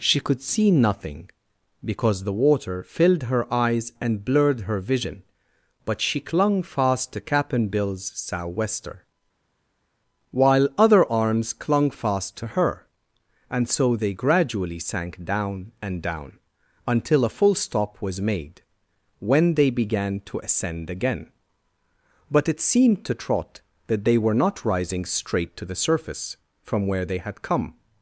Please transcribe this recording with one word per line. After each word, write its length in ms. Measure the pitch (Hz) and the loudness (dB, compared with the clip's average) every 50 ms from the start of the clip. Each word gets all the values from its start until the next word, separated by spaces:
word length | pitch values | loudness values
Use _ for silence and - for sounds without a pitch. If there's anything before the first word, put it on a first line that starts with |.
She 180 | - - - 143 | 0 0 0 0
could 220 | - - 139 127 | 2 0 -2 -2
see 300 | - - - - 214 208 | -2 -4 0 2 4 6
nothing, 580 | 185 143 117 107 98 - - 78 73 76 90 - _ _ _ _ _ _ _ _ _ _ - | 6 6 6 4 2 -2 -6 -10 -10 -12 -16 -18 _ _ _ _ _ _ _ _ _ _ -6
because 380 | 110 101 - - 113 104 90 95 | -6 -4 0 0 0 0 0 -2
the 100 | 101 98 | -4 0
water 480 | 104 127 147 147 131 - 92 92 90 | 2 4 4 4 2 0 -6 -6 -6
filled 440 | - _ - - 165 185 185 160 127 | -8 _ 0 4 4 4 4 2 0
her 220 | 113 127 120 113 - | -2 -2 -2 0 0
eyes 400 | 123 120 120 117 117 117 113 - _ _ | 0 0 2 2 0 0 -2 -6 _ _
and 240 | 123 117 110 101 104 | -2 -2 -2 -2 -2
blurred 380 | 127 131 147 147 147 139 120 | 0 2 4 4 2 0 -2
her 180 | 98 90 110 98 | -2 -4 -4 -4
vision, 440 | 92 107 131 123 110 82 78 98 - _ _ _ _ _ _ _ _ _ _ _ _ | 0 0 -2 0 0 -6 -8 -10 -18 _ _ _ _ _ _ _ _ _ _ _ _
but 160 | - 110 - | -6 -4 -4
she 220 | - - - 139 | -4 -4 -4 -6
clung 400 | - - - 170 196 208 208 190 | -6 -2 0 2 2 2 2 0
fast 500 | 170 - - - 131 131 131 120 - - | -2 -4 -2 0 2 2 2 0 -2 -8
to 80 | - 101 | -8 -10
Cap'n 480 | - - 147 143 143 _ - 123 113 101 | -4 -2 -2 -2 0 _ 0 0 0 0
Bill's 420 | 101 104 101 101 98 92 - - - | 0 0 0 -2 -4 -6 -8 -10 -10
sou'wester, 920 | - - - 95 87 87 87 87 104 110 104 - - - 76 - 92 _ _ _ _ _ _ _ _ _ _ _ _ _ _ _ _ _ _ _ _ _ _ _ _ _ _ | -10 -8 -8 -8 -6 -6 -6 -4 -4 -2 -2 -4 -8 -8 -12 -14 -14 _ _ _ _ _ _ _ _ _ _ _ _ _ _ _ _ _ _ _ _ _ _ _ _ _ _
while 360 | - 127 131 135 135 135 139 135 - - | 0 2 4 6 6 4 4 2 4 4
other 260 | 220 220 214 196 165 - | 6 6 8 6 6 4
arms 400 | 117 113 110 110 113 113 113 - | 2 0 2 2 2 0 0 -2
clung 380 | - _ - - 151 143 147 139 | -8 _ -2 0 2 2 2 0
fast 460 | - - - 107 101 98 - - _ | -2 -2 -2 -2 -2 -2 -4 -8 _
to 100 | - 113 113 - 180 | -10 -12 -6 -2 0
her, 280 | 175 117 - - _ _ _ _ _ _ _ _ _ _ _ _ _ _ | 0 0 -2 -4 _ _ _ _ _ _ _ _ _ _ _ _ _ _
and 180 | 127 123 120 117 | -2 -2 -2 -2
so 280 | - - 135 123 120 | 0 0 2 2 2
they 180 | 107 110 101 98 | 0 0 -2 -2
gradually 640 | - - 135 160 185 165 123 - 101 92 87 85 87 | -2 0 2 2 2 2 0 -2 -4 -4 -4 -6 -8
sank 440 | - - - 95 85 87 82 - | -8 -6 -6 -4 -6 -6 -10 -10
down 500 | 87 90 98 104 101 101 101 95 92 110 _ _ | -6 -4 -2 -2 -2 -4 -4 -6 -10 -14 _ _
and 180 | - 98 92 87 | -8 -6 -6 -4
down 380 | 82 87 82 78 73 65 - _ _ _ _ _ _ _ _ _ _ | -4 -6 -6 -6 -12 -14 -18 _ _ _ _ _ _ _ _ _ _
until 400 | - 120 117 - - 156 139 120 | 0 0 0 2 2 2 2 2
a 80 | 110 - | 0 0
full 200 | - 202 202 196 | 2 2 2 2
stop 460 | - - - - 110 104 - _ - | 0 -4 -2 -2 -2 -2 -2 _ -8
was 180 | 104 98 90 95 | -6 -6 -4 -2
made, 440 | 98 107 104 87 73 73 - - _ _ _ _ _ _ _ _ _ _ _ _ | -2 -2 -2 -2 -6 -10 -18 -20 _ _ _ _ _ _ _ _ _ _ _ _
when 360 | 95 101 131 151 170 175 160 | 0 2 4 4 4 4 4
they 140 | 147 147 135 | 4 2 2
began 520 | 123 120 117 104 110 101 98 98 98 101 | 2 0 -2 0 0 -2 0 -2 -4 -6
to 180 | _ - - 95 | _ -8 -10 -8
ascend 500 | - - - - - 87 82 82 82 78 | -6 -4 -6 -4 -4 -6 -6 -6 -8 -8
again. 380 | 90 92 117 131 117 85 78 - _ _ _ _ _ _ _ _ _ _ _ _ _ _ _ _ _ _ _ _ | -6 -2 -2 -2 -2 -4 -8 -14 _ _ _ _ _ _ _ _ _ _ _ _ _ _ _ _ _ _ _ _
But 180 | 143 147 139 - | 0 2 2 2
it 140 | 151 - | -4 -2
seemed 420 | - - - 240 262 240 208 185 - | -4 0 4 4 6 6 4 2 0
to 100 | - 117 | -6 -6
Trot 460 | - - - 120 87 - _ _ - _ _ _ _ _ - | -4 -2 -2 -2 -2 -2 _ _ -20 _ _ _ _ _ -2
that 160 | 113 104 104 | -2 0 2
they 120 | 117 117 | 2 2
were 240 | 117 107 110 107 120 | 4 4 2 2 2
not 240 | 156 202 - - - | 2 0 -2 -2 -2
rising 400 | 113 95 90 92 82 92 90 87 | -2 0 0 -2 -2 -4 -6 -4
straight 500 | - - - - - - 92 85 - _ | -4 -6 -8 -4 -2 -2 -2 -2 -2 _
to 100 | - - | -12 -10
the 100 | 92 92 | -8 -6
surface 640 | - - - 160 156 - - 73 - - - - _ _ _ _ _ _ | -4 0 0 0 -2 -2 -8 -10 -10 -10 -12 -14 _ _ _ _ _ _
from 220 | - - 107 98 | -4 -2 -2 0
where 180 | 95 95 92 92 | 0 0 -2 -2
they 140 | 87 95 90 | -2 -4 -4
had 240 | - 107 101 - | -4 -8 -10 -10
come. 320 | - - 180 139 - 87 - _ _ _ _ _ | -4 -2 -2 -2 -2 -4 -10 _ _ _ _ _